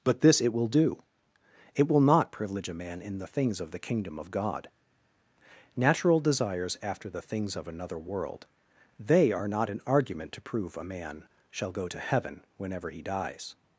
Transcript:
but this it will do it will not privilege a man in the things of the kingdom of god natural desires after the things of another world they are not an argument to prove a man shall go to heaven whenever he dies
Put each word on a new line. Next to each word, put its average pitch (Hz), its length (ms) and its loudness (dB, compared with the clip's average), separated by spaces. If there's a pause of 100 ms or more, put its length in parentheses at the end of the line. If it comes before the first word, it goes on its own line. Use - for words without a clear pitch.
but 127 180 2
this 151 200 8
it 117 120 2
will 117 140 0
do 127 360 2 (720)
it 143 120 4
will 151 140 6
not 143 300 6
privilege 98 360 -6
a 90 60 -6
man 87 280 -8
in 98 180 -8
the 92 80 -8
things 113 340 -2
of 80 100 -6
the 87 80 -10
kingdom 92 400 -4
of 78 120 -12
god 98 380 -4 (1040)
natural 160 440 4
desires 107 600 0
after 101 280 -6
the 87 120 -8
things 104 340 -4
of 82 120 -8
another 85 300 -8
world 82 480 -6 (540)
they 147 320 4
are 98 160 -2
not 107 220 0
an 101 180 -8
argument 107 460 0
to - 80 -14
prove 95 340 -6
a 78 80 -8
man 82 420 -10 (240)
shall 95 220 -6
go 90 160 -6
to - 140 -10
heaven - 420 -2 (160)
whenever 92 320 -6
he 78 120 -12
dies 92 540 -6 (220)